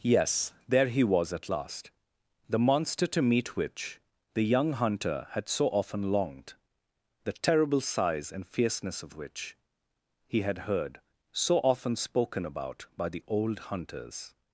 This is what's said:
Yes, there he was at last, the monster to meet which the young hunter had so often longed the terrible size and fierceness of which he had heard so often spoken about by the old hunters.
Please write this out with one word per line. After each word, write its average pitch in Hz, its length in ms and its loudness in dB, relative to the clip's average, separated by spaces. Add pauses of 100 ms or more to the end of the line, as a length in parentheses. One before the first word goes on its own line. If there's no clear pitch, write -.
Yes, 113 520 4 (140)
there 131 200 4
he 123 160 2
was 87 280 4
at 87 160 -6
last, 76 440 -6 (580)
the 113 80 2
monster 139 500 2
to 165 140 0
meet 120 340 2
which - 460 -6 (320)
the 110 100 2
young 127 300 2
hunter 101 580 -2
had 104 160 -6
so - 200 0
often 101 440 -2
longed 80 440 -2 (680)
the 104 100 -4
terrible 151 500 2
size 82 500 -2
and 92 140 -8
fierceness 110 560 -2
of 73 120 -16
which - 440 -12 (680)
he 113 140 0
had 95 200 -2
heard 78 400 -2 (320)
so - 260 2
often 123 380 2
spoken 113 500 -2
about 69 400 -8 (100)
by 87 120 -2
the 85 180 -6
old 107 320 -2
hunters. 73 760 -10 (200)